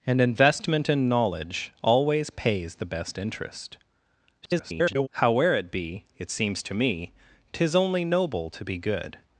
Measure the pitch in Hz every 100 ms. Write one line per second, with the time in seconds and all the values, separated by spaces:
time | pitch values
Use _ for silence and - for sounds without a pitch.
0 | - 127 123 117 139 - - 156 147 143
1 | 127 120 110 82 80 87 - _ - 123
2 | 147 151 147 - 120 98 85 - 87 82
3 | 85 - 104 - - - - - _ _
4 | _ _ _ _ - 175 - 170 170 139
5 | 135 - 123 117 170 127 90 92 82 95
6 | _ _ 92 - 107 95 - 98 127 85
7 | 85 _ - _ _ - 165 180 190 185
8 | 170 175 180 90 82 - 101 92 104 98
9 | 80 - _